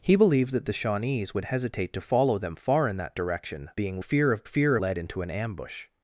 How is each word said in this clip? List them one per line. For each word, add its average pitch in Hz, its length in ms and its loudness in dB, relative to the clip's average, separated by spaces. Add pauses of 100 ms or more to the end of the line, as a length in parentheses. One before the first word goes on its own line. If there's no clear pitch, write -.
He 185 140 6
believed 147 360 4
that 127 140 -2
the 107 80 -2
Shawnees 107 600 -2
would 95 120 -2
hesitate 123 480 -4
to 92 80 -6
follow 123 380 2
them 87 160 -6
far 139 320 2
in 101 100 -2
that 90 180 -6
direction 85 600 -4
being 95 260 -2
fear 143 320 2
of 104 120 -2
fear 147 340 2
led 95 200 0
into 85 240 -6
an 87 80 -6
ambush. 95 560 -8 (180)